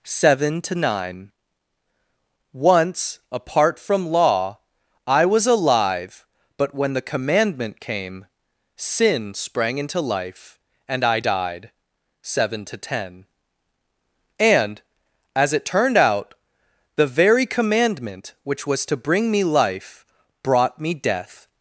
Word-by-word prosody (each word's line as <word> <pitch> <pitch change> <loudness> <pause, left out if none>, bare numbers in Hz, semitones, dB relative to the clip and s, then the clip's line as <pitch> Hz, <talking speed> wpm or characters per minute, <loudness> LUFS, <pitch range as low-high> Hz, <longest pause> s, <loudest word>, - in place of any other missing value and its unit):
Seven 150 +2 +2
to 185 - -4
nine 95 - -3 1.2
Once, 170 +4 +2
apart 150 +5 +1
from 195 -4 -2
Law, 105 - +2 0.5
I 170 - +4
was 220 +3 +3
alive, 145 - +1 0.3
but 140 0 -1
when 140 0 -2
the 130 - -3
Commandment 145 - -1
came, 95 -4 -8 0.5
sin 115 - 0
sprang 115 +4 -3
into 145 +5 -3
life, 95 - -7 0.3
and 130 -1 -3
I 115 -1 +3
died; 90 -5 -3 0.5
seven 110 -2 -2
to - - -12
ten 95 -1 -8 1.1
and, 155 - +3 0.5
as 140 +2 +3
it 155 - -1
turned 215 +5 +2
out, 100 -1 +3 0.6
the 150 - +3
very 210 - +4
Commandment 215 - -1
which 140 +1 -6
was 140 -1 -1
to 150 - -2
bring 185 - 0
me 205 -2 +2
life, 150 - -1 0.4
brought 125 0 +2
me 160 +2 -3
death. 90 - -5
140 Hz, 115 wpm, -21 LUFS, 105-175 Hz, 1.2 s, I